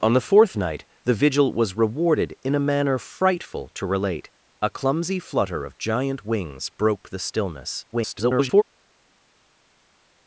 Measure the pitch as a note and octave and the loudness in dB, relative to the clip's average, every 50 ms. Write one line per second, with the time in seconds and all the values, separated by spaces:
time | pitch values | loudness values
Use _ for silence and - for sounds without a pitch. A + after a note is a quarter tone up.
0 | - A2+ A#2 B2+ - - F#3+ G#3 A3+ F#3+ - A2 F#2 E2 D#2 C#2+ - _ _ _ | 4 4 2 2 2 6 6 6 6 6 2 -4 -4 -2 -4 -6 -10 _ _ _
1 | _ B2 A#2+ G2+ C#3 D3 C3 C#3+ C#3+ B2+ - G2 A#2 G2 F#2 G#2 A2+ G#2+ A2+ C#3+ | _ -2 2 2 2 2 4 4 2 2 2 0 -2 0 2 0 0 0 0 -2
2 | E3+ E3+ D#3 G#2+ F2+ D2+ D#2 _ _ C3+ C#3+ C#3+ C#3+ C#3+ C#3+ C#3+ C#3+ C#3 C3+ B2 | 2 2 2 2 0 -2 -4 _ _ -2 0 0 0 0 0 0 0 0 0 -2
3 | - - - - F#3 F#3 F#3 E3+ - - - D2 C2+ C2 _ - G2+ F2+ F#2+ F#2+ | -4 -12 -6 0 0 0 0 0 -8 -10 -10 -10 -10 -10 _ -8 -4 -2 0 0
4 | G2 G2 F2 D2 - - _ _ _ _ _ _ G#2 G#2+ _ - - C3+ C#3+ E3 | 0 -2 -4 -6 -8 -14 _ _ _ _ _ _ -4 -4 _ -2 -2 0 0 0
5 | E3+ D#3+ G3 F#3 - - - B2+ G2+ F2 F2+ D#2 C#2 C#2+ C#2+ _ - G#2+ A2 A#2+ | -2 -4 -4 -6 -6 -2 0 0 0 0 -2 -6 -6 -8 -10 _ -4 -4 -2 -2
6 | C3+ C3+ C3+ C3 G2+ G#2 A2+ G#2 F2+ D2+ C#2 C2+ - - _ - G#2 G#2+ G#2+ - | -2 -4 -6 -6 -4 -4 -4 -4 -4 -8 -10 -10 -12 -12 _ 0 0 0 0 0
7 | - - F#2 F#2 - - - A2+ G#2 F#2 D#2 C#2 B1+ - - - - _ - A#2 | -6 -12 -10 -8 -8 -4 -4 -2 -2 -2 -6 -10 -12 -12 -12 -12 -14 _ -4 -4
8 | A2+ - - - G#2+ B2 B2+ B2+ C#3 B2+ F#3+ G3+ - _ _ _ _ _ _ _ | -4 -4 -6 -2 -2 0 2 2 0 4 4 2 2 _ _ _ _ _ _ _
9 | _ _ _ _ _ _ _ _ _ _ _ _ _ _ _ _ _ _ _ _ | _ _ _ _ _ _ _ _ _ _ _ _ _ _ _ _ _ _ _ _
10 | _ _ _ _ _ | _ _ _ _ _